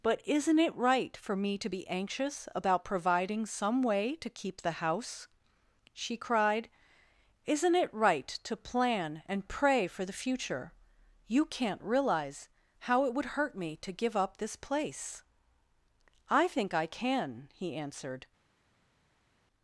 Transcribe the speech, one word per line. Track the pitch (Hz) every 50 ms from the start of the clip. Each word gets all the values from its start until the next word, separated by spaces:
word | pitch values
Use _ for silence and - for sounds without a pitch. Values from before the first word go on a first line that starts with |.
| -
"But | 226 220 - -
isn't | - 277 302 277 320 311
it | 311 330 285 -
right | - 233 247 262 254 190 - -
for | - - - 202
me | 190 202 202 202 196
to | - 214
be | 185 190 -
anxious | - 175 185 196 202 - - 269 285 277 - - - -
about | - - 196 185 180 -
providing | - 208 185 165 185 175 175 185 185 214 220 220
some | - - - 208 202 240 262
way | 254 233 208 196 202 240 311
to | - - 240
keep | _ - - 190 - -
the | - 175 160 -
house?" | 170 160 165 208 247 - - - - _ _ _ _ _ _ _ _ _ _ _ _ -
she | _ - - - 233
cried. | 226 - - 240 220 214 208 214 226 226 - _ _ _ _ _ _ _ _ _ _ _ _ _ _ _
"Isn't | - 302 294 320 359 339
it | 359 330 -
right | - 214 220 202 170 139 -
to | - - - _ - 226
plan | - _ - - 247 247 247 233 202 170 151 151 156 -
and | - 196 196 190 -
pray | - - 285 277 269 254 190 170
for | - - 190
the | 185 190 -
future? | - 254 262 247 - - 160 127 131 165 - _ - _ _ _ _ _ _ _ _
You | - 214 277 311
can't | 311 - - 254 208 170 -
realize | 143 180 233 269 285 233 180 160 147 139 143 - - _ _ _ _ _ _ _
how | - - 247 254 285
it | 262
would | 233 277 285 247 -
hurt | 285 294 285 -
me | 196 175 160 156
to | - - 196
give | 180 - 226 233 220
up | 202 185 196 - -
this | 208 220 -
place." | - - - 277 294 302 170 135 - - - - - _ _ _ _ _ _ _ _ _ _ _ _ _ _ _ _ _ _ _ _ _ -
"I | 233 277 339 359
think | - 277 208 185
I | - 160 160
can," | 170 - - 220 254 269 254 175 143 117 117 143 -
he | _ _ 190 170 127
answered | 156 147 143 143 - - 135 127 131 - _ _ _ _ _ _ _ _ _ _ _ _ _ _ _ _ _ _ _ _ _ _ _ _ _ _ _